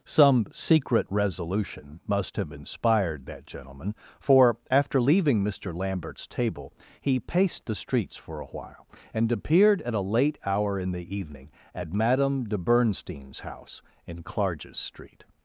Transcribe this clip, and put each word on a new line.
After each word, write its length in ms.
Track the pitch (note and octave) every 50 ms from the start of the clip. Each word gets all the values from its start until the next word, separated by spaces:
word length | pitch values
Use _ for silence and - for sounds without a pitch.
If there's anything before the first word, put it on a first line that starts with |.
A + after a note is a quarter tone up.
| _
Some 440 | - - - D3 C#3+ C3 B2 G#2 -
secret 540 | - - - - E3+ D#3 - - B2+ G#2+ F#2+ -
resolution 880 | F#2+ G#2 G2+ G2+ E2+ - E2+ E2 F#2 G#2+ G#2 - - - D2 C#2+ D2+ E2+ _
must 300 | G#2+ G#2 G2+ G2 - _
have 160 | - F#2+ D2+ D2+
inspired 720 | D2 C#2+ - - - - A2+ A2+ G#2+ F#2+ E2+ D#2 C#2+ C2
that 200 | C#2+ D2 C#2 C#2
gentleman, 500 | - - - C2+ C2 C2+ C2+ E2+ G2+ A2 _ - - - _
for, 360 | - - C3+ C3 B2+ A#2+ A2+ _ _ _
after 300 | C3+ C#3 C#3+ - - C3+
leaving 420 | A#2+ C3 D#3+ G3 E3+ D3+ A#2+ G#2 G2
Mister 300 | G#2 G2+ - - F#2+ E2
Lambert's 520 | F2 F#2+ F#2+ F#2+ F#2 D#2+ D#2 C#2+ - -
table, 480 | _ - - B2 A#2 E2 D2 C#2 C#2 _ _ - - - _
he 180 | _ C#3 C3 B2+
paced 460 | - - - F3 G3 F3+ - - _
the 80 | - G#2+
streets 420 | - - - B2+ B2 F#2 - -
for 240 | - - - D#2+ D2+
a 60 | C#2+
while, 400 | - - D#2 - - - - - _ - - - - -
and 180 | A2+ A#2 A2
appeared 480 | A2+ G2 - - D#3 F3+ G3+ G#3+ G#3 F3+
at 120 | - A#2+ A2
a 160 | G#2 F#2+ G2
late 280 | G#2+ A#2 C#3 D3 D3+ - -
hour 340 | G2 G2 G#2 G#2 G2+ G2 G2
in 140 | F#2 F#2
the 240 | F2+ F2 F2 F2+ G2
evening 340 | G2+ F2+ D2 C#2+ C2+ C2+ C#2+ _ _ - _ _
at 220 | - F2 D#2+ F2
Madame 480 | G#2 A2 A#2 C3 C3 C#3 C#3 C#3 C3+ B2
de 140 | G#2 G#2 F#2+
Bernstein's 840 | E2+ A2+ A#2+ A#2+ A#2+ A2+ G2 - - - E2 C#2 C2+ C2+ C#2 -
house 420 | - D2+ C2 B1 B1 - - - _ _ _ _ _
in 160 | - E2+ E2+
Clarges 560 | E2 - - A2+ G2+ F#2+ F2 D#2 - C#2 - -
Street. 460 | - - _ - D2 - _ _ - _ _ _